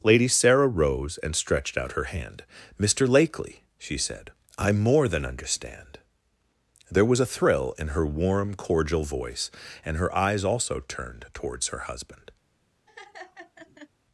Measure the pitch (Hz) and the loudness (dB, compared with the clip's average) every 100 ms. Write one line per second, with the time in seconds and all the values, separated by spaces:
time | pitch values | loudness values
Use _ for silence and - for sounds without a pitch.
0 | 110 117 123 - 123 131 139 101 73 65 | 6 6 6 4 6 6 4 2 2 2
1 | 71 - 78 78 - 73 - - 64 - | -4 -6 -4 -4 -2 -2 -2 -6 -6 -6
2 | 69 78 55 50 - - - - 104 - | -6 -8 -10 -16 -20 -20 -20 -2 0 2
3 | 131 135 160 - - - _ _ - 69 | 6 6 6 0 -10 -12 _ _ -8 -6
4 | - 55 - _ _ - - 104 110 147 | -6 -8 -14 _ _ -2 0 2 4 4
5 | 123 80 64 64 - - 57 52 - - | 4 0 -4 -8 -6 -6 -6 -16 -20 -20
6 | _ _ _ _ _ _ _ _ _ 95 | _ _ _ _ _ _ _ _ _ 2
7 | 113 123 127 - 170 76 64 - 78 76 | 4 4 2 2 2 2 0 -6 -4 -2
8 | 78 73 92 98 101 98 - 82 76 82 | -2 0 0 0 -2 -8 0 0 2 -2
9 | 71 67 60 58 - - - - - 78 | -2 -6 -8 -8 -10 -10 -18 -12 -6 -2
10 | 90 90 98 104 95 120 - 67 - - | -2 0 0 0 -2 -2 -4 -6 -8 -10
11 | 60 60 - - - 62 - 60 - 58 | -10 -14 -16 -10 -8 -6 -6 -6 -10 -10
12 | - - - _ _ _ _ _ _ - | -14 -20 -20 _ _ _ _ _ _ -20
13 | 403 - 370 381 359 _ 320 302 294 _ | -20 -20 -20 -20 -20 _ -20 -20 -20 _
14 | _ | _